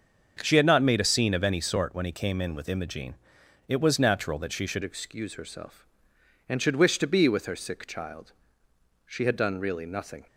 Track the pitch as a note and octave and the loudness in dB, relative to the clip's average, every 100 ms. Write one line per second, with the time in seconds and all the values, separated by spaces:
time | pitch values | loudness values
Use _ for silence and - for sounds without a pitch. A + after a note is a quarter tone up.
0 | _ _ _ - - D3+ D3+ D3 C3+ A2+ | _ _ _ -10 4 4 6 6 6 4
1 | G2 - A2+ F#2 G2 F2+ - G#2 F2 F2+ | 2 2 2 2 0 0 -2 -2 -2 -4
2 | F2+ - G2+ F#2 F2+ D2+ D#2+ F#2+ E2+ D#2 | -6 -4 -4 -2 -4 -6 -6 -4 -4 -8
3 | C2 - _ _ _ _ - C3 D#3 C#3+ | -12 -14 _ _ _ _ -6 0 2 4
4 | B2 G2 - D2+ D#2+ - G2 G2+ F#2+ - | 4 4 -2 -4 -6 -4 -4 -4 -6 -10
5 | - A2 G#2 - D#2+ - D#2+ - _ _ | -14 -10 -10 -10 -14 -14 -16 -20 _ _
6 | _ _ _ _ - B2+ D#3 C3+ F3 - | _ _ _ _ -6 -2 0 4 4 4
7 | D3 F#3+ D3+ G2+ - F2 - F2+ - - | 2 4 4 4 -2 -10 -8 -10 -10 -10
8 | D#2+ D#2 G#2+ _ _ _ _ _ _ _ | -10 -12 -20 _ _ _ _ _ _ _
9 | _ - B2 A#2+ G#2+ F#2+ G2 E2+ E2 G2 | _ -2 0 2 -2 0 -4 -4 -6 -8
10 | - D2+ - | -8 -16 -18